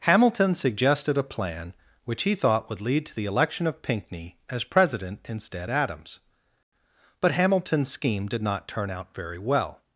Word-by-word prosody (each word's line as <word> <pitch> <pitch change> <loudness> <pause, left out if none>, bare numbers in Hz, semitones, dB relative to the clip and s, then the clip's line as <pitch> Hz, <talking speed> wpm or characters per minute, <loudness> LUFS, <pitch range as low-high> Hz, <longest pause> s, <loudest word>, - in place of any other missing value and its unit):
Hamilton 195 0 +6
suggested 140 - +2
a 140 - +3
plan 85 -8 -7 0.3
which 115 -1 -2
he 200 +2 +3
thought 110 - +2
would 110 -2 -7
lead 135 +8 0
to - - -6
the 105 -2 -4
election 160 - +1
of 155 - -4
Pinckney 90 -6 -6
as 125 -2 -3
President 115 - +2
instead 105 -6 -8
Adams. - - -2 1.0
But - - +4
Hamilton's 180 -7 +2
scheme 105 -9 -1
did 115 -1 -3
not 100 -2 -3
turn 100 -3 -4
out 95 0 -10
very 85 +1 -8
well. 135 +8 -1
115 Hz, 165 wpm, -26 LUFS, 100-155 Hz, 1.0 s, Hamilton